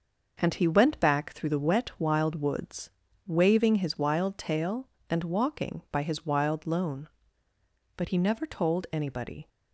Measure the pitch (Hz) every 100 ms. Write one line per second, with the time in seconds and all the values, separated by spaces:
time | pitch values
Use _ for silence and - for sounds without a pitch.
0 | _ _ _ - 170 - 170 170 262 -
1 | 156 143 147 - 151 147 147 208 - -
2 | 156 156 156 156 143 - - - - _
3 | _ _ - 165 185 220 220 214 175 -
4 | 147 156 190 196 - 156 170 233 262 _
5 | _ 170 170 180 269 - - 160 _ 143
6 | 151 156 156 143 147 156 160 170 175 139
7 | 151 _ _ _ _ _ _ _ _ -
8 | 175 180 185 220 311 - 165 175 - 156
9 | 143 127 117 156 - _ _